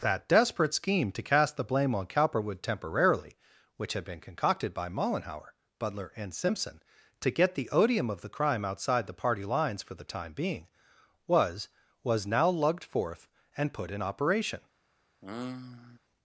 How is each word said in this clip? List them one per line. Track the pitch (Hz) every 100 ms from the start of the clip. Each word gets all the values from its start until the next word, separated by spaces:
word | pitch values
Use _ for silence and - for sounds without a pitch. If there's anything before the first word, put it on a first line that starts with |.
That | 113 95 -
desperate | 190 240 - 151
scheme | - - 196 110
to | 104
cast | - 143 151 -
the |
blame | - 131 139
on | 107 90
Cowperwood | 147 156 117 104 95
temporarily, | - 104 80 98 185 120 80 - _ _ _ -
which | 107
had | 104 87
been | 85
concocted | - 85 156 185 104
by | 90 87
Mollenhauer, | 101 214 139 85 76 - _ _ _
Butler, | 110 98 92 -
and | 101
Simpson, | - 185 220 - - _ _ _ _
to | 135
get | - 180
the | 143 120
odium | 160 226 233 120
of | 95
the | 107
crime | - 147 113
outside | 101 98 - 123 104
the |
party | 101 123 107
lines | 98 135 151 101
for | -
the | 90 -
time | 98 82
being, | 78 180 127 - _ _ _ _ _ -
was | 170 95 95 - _ _ _
was | 127 113 98
now | 117 170
lugged | 175 147 175
forth | - 123 87 85 _ _ _ -
and | 143
put | - 87
in | 101
operation. | 98 - 147 208 208 - _ _ _ _ _ _ 98 113 127 127 127 120 120 120 _ _